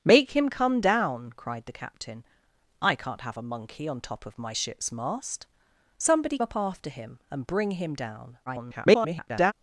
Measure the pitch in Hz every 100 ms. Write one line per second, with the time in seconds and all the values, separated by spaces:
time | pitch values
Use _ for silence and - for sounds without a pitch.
0 | - 247 262 285 285 - 254 254 190 226
1 | 185 123 120 - - 117 - - 123 _
2 | - 113 - _ _ _ _ _ 196 -
3 | 135 107 127 117 120 117 107 - 151 127
4 | - 110 107 - 113 113 - - - 117
5 | 127 233 - - - _ _ _ _ _
6 | 330 320 302 277 233 214 196 180 151 139
7 | 110 123 _ 143 123 190 208 180 170 139
8 | 117 110 120 120 - 127 120 117 - 233
9 | 165 165 - 113 190 -